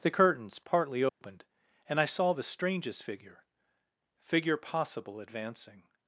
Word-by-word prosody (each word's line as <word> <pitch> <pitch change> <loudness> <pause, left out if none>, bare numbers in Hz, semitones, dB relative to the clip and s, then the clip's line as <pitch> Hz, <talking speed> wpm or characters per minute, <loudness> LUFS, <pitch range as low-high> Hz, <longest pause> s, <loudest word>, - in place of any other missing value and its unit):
The 170 - +3
curtains 165 - +5
partly 140 -7 +1
opened, 100 -8 -3 0.4
and 150 +1 +1
I 155 - +7
saw 180 +4 +3
the - - -5
strangest 180 -1 -2
figure - - -12 0.7
figure 165 -2 +1
possible 140 -10 -4
advancing. 110 -3 -9
150 Hz, 130 wpm, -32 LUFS, 110-170 Hz, 0.7 s, I